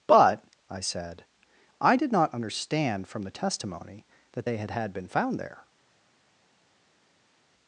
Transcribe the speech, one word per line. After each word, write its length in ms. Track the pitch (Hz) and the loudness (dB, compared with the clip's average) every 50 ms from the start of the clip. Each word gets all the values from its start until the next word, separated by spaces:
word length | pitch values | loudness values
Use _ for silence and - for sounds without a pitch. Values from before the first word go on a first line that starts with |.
| _ | _
"But," 360 | - - 220 143 95 104 - _ _ _ _ _ | 8 8 8 8 8 4 0 _ _ _ _ _
I 120 | _ 95 95 | _ -12 -8
said, 460 | 92 - - 92 87 85 85 87 - _ _ _ _ _ _ _ _ _ _ _ | -8 -8 -6 -8 -8 -10 -12 -16 -20 _ _ _ _ _ _ _ _ _ _ _
"I 160 | 151 165 240 | 4 4 4
did 160 | 262 311 262 | 4 2 0
not 240 | 233 180 156 - - | 2 2 2 2 0
understand 720 | 120 117 104 - - - _ 151 156 156 123 104 95 92 | -6 -6 -6 -6 -8 -6 _ -2 0 0 0 -2 -4 -6
from 180 | - - 110 98 | -8 -8 -8 -8
the 80 | 95 | -8
testimony 720 | - - - 196 - - - 104 87 87 92 92 95 104 _ _ _ _ _ _ | -8 -6 -4 -4 -4 -4 -8 -10 -10 -10 -12 -16 -18 -20 _ _ _ _ _ _
that 160 | - 127 113 | -10 -6 -4
they 140 | 120 117 107 | -4 -4 -4
had 100 | 104 101 | -6 -6
had 240 | 90 117 110 104 | -4 -4 -6 -4
been 160 | 92 98 92 95 | -6 -8 -10 -2
found 320 | - 151 220 262 214 110 | -2 -2 -2 0 -4 -6
there." 240 | 90 - - - - _ _ _ _ _ _ _ _ _ _ _ _ _ _ _ _ _ _ _ _ _ _ _ _ _ _ _ _ _ _ _ _ _ _ _ _ _ _ _ _ | -8 -10 -12 -18 -20 _ _ _ _ _ _ _ _ _ _ _ _ _ _ _ _ _ _ _ _ _ _ _ _ _ _ _ _ _ _ _ _ _ _ _ _ _ _ _ _